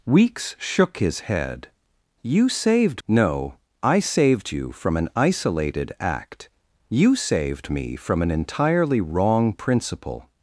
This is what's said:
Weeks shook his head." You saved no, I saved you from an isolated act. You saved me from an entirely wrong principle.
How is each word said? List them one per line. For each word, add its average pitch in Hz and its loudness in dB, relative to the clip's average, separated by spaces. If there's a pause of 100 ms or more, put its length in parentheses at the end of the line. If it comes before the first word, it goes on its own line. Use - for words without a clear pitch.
Weeks 196 2
shook - 0
his 85 -2
head." 67 -6 (540)
You 196 2
saved 220 0
no, 76 2 (260)
I 160 2
saved 135 2
you 65 -4
from 82 -2
an 82 -2
isolated 80 -2
act. - -8 (400)
You 202 4
saved 73 -4
me 64 -4
from 85 -2
an 85 0
entirely 143 0
wrong 104 0
principle. - -4 (120)